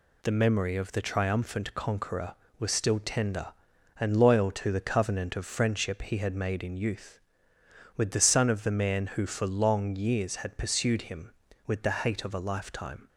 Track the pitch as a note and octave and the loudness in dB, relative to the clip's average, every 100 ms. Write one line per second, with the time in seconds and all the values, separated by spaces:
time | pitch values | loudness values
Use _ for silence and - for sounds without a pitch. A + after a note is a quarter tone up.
0 | _ _ - G#2+ A2+ G#2+ F2+ F#2 F#2 - | _ _ 0 4 4 4 2 -2 -2 -4
1 | - - G2 A2 A2+ A2 G2 - - G#2 | -2 0 2 0 0 -6 -6 -6 -4 -4
2 | - F#2 F2 - _ _ G#2 - - G#2+ | -4 -6 -6 -12 _ _ -4 0 0 0
3 | - - G#2 F#2 - - _ _ _ - | -2 -2 -2 -4 -8 -16 _ _ _ -4
4 | A2 G#2+ A#2+ A#2 G2 - A2 F#2+ - B2 | 0 8 8 8 4 0 -2 -2 2 2
5 | A2 F#2+ F#2 G2+ F2+ - A2+ G#2 - G2 | 2 0 -2 -6 -8 0 0 0 -4 -6
6 | - G#2+ G2+ F#2+ F#2+ F#2 F2+ F#2 G#2+ F#2+ | -4 -4 -2 -2 -2 -4 -6 -4 -4 -4
7 | - - _ _ _ _ _ - - - | -12 -20 _ _ _ _ _ -20 -14 -4
8 | G#2 G#2 - C3+ B2 G#2 G#2+ G#2 G2+ G2 | -2 2 4 6 4 2 0 0 0 0
9 | G2 - G2 - G2 F#2+ G#2+ G#2+ G2+ F#2+ | -2 -4 -4 -2 -4 2 2 2 0 -2
10 | G#2+ A#2+ F2+ - G2+ - G#2+ - B2 A2+ | 0 0 -2 -6 -8 -6 -4 0 0 0
11 | - E2 E2 _ _ - - G#2 G#2 G2 | -4 -12 -12 _ _ -14 -4 -2 0 0
12 | A#2+ G#2+ G2 F#2+ F#2+ F#2+ - - - C#2 | -2 -2 -6 -6 -4 -4 -6 -10 -10 -12
13 | - | -18